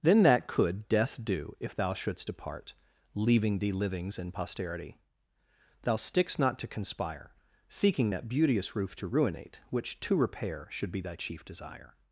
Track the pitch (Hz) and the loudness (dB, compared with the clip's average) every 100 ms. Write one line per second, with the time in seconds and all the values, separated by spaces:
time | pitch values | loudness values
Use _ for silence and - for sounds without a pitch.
0 | 151 220 175 123 - - 92 95 - 107 | 6 8 8 6 4 2 2 0 2 2
1 | 120 - 110 87 - - 117 - 95 - | 2 -2 -2 -2 -2 -8 -8 -2 -2 0
2 | - 90 - 92 - 76 - - _ _ | -4 -4 -8 -8 -10 -10 -14 -20 _ _
3 | _ 104 110 120 110 101 104 95 101 90 | _ -2 4 4 4 0 0 0 -2 -2
4 | 92 98 90 - 87 - 90 85 82 - | -6 -6 -8 -6 -6 -6 -6 -6 -10 -16
5 | _ _ _ _ _ _ _ _ - 113 | _ _ _ _ _ _ _ _ -2 0
6 | - 180 175 - 131 - - - 98 - | 0 0 0 2 0 0 -8 -6 -6 -4
7 | 85 76 - _ _ _ _ - 202 180 | -6 -6 -14 _ _ _ _ 2 2 4
8 | 110 95 113 127 160 110 - 107 98 - | 0 0 -4 0 2 2 0 -4 -4 -6
9 | 90 131 120 82 - - _ 123 - - | -2 0 0 -2 -12 -20 _ -4 -4 -10
10 | - 185 120 - 104 76 - - 92 95 | 0 2 2 0 -6 -6 -10 -8 -6 -4
11 | 87 85 - 85 - - 80 78 - _ | -6 -8 -8 -10 -12 -12 -12 -14 -18 _
12 | _ | _